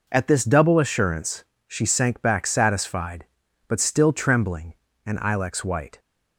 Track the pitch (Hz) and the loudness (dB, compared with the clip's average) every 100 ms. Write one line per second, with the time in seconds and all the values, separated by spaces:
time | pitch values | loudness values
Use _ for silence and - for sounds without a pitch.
0 | _ 131 - 147 113 143 156 165 143 - | _ -2 2 2 4 4 6 4 2 0
1 | 95 80 - - _ _ _ - 113 - | 0 0 -8 -12 _ _ _ -6 -2 0
2 | 123 113 117 101 - - 110 101 - 95 | 0 0 -2 -2 -2 0 2 0 -4 -6
3 | 85 85 - _ _ _ _ 113 - - | -8 -10 -18 _ _ _ _ -2 0 4
4 | 156 151 - 123 95 82 82 - _ _ | 2 2 0 2 0 -4 -10 -18 _ _
5 | - 107 104 104 90 - 95 85 71 - | -8 -4 -2 -2 -4 -6 -6 -6 -6 -20
6 | _ _ _ | _ _ _